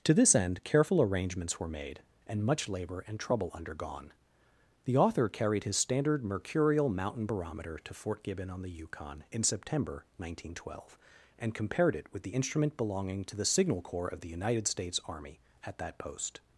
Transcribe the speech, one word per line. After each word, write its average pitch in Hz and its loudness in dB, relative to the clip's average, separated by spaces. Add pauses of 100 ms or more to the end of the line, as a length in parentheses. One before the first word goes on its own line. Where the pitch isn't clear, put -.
To 156 8
this 233 8
end 90 4
careful 156 6
arrangements 92 0
were 87 -4
made 71 -8 (240)
and 104 -2
much - 2
labor 90 -6
and 107 -8
trouble 104 0
undergone. 78 -8 (720)
The 123 4
author 147 6
carried 107 0
his 101 -2
standard 139 2
mercurial 151 2
mountain 104 -2
barometer 82 -4
to - -12
Fort - -6
Gibbon 92 -6
on 92 -6
the 92 -8
Yukon 76 -12
in 113 -2
September, 101 0 (100)
nineteen 85 -8
twelve, - -12 (400)
and 113 -4
compared 143 2
it - -8
with 98 -8
the 98 -8
instrument 151 0
belonging 98 -2
to - -10
the 101 -2
Signal 156 2
Corps 87 -4
of 80 -6
the 85 -10
United 92 -2
States 90 -4
army 73 -12 (240)
at - -10
that 82 -8
post. - -10 (180)